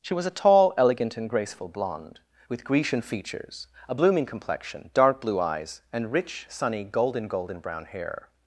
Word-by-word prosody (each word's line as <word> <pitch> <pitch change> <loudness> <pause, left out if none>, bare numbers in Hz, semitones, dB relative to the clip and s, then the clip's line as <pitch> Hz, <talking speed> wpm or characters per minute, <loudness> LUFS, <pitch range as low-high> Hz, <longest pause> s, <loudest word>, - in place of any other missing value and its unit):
She 190 - -3
was 180 +1 -2
a 185 - -2
tall, 195 -1 +7
elegant 125 -2 +3
and 110 -1 -6
graceful 105 -3 -3
blonde, - - -8 0.3
with 120 0 -7
Grecian 140 -3 +1
features, 115 -4 -9 0.2
a 125 - -3
blooming 165 0 +4
complexion, - - -8
dark 135 0 +6
blue 110 -6 -2
eyes, 80 -2 -4
and 115 0 -5
rich, 170 +1 -2
sunny, 110 -4 -3
golden 120 +2 -1
golden 90 -2 -6
brown 80 -2 -8
hair. - - -9
120 Hz, 170 wpm, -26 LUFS, 105-150 Hz, 0.3 s, tall